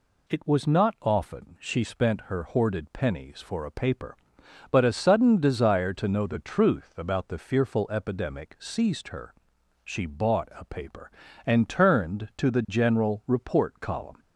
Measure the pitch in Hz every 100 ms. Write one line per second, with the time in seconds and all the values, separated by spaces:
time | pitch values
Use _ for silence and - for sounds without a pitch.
0 | _ _ _ 156 - 147 151 160 220 -
1 | 117 107 - 65 - 85 - 123 107 -
2 | 117 104 - 92 87 127 113 92 78 -
3 | 131 82 67 - - 90 73 - 127 127
4 | - - _ _ - - - 135 123 -
5 | - 214 240 214 143 117 113 95 90 98
6 | 104 101 101 80 - - 214 107 - -
7 | 85 95 - 82 - 131 131 113 98 107
8 | - 95 85 69 78 - - - 226 160
9 | - 71 60 _ _ _ _ _ - -
10 | 85 73 110 104 - - - - 69 -
11 | - - - - - 117 110 - 190 139
12 | 82 101 107 - 139 120 110 107 117 113
13 | 110 104 - 123 - 165 98 _ - 87
14 | - - _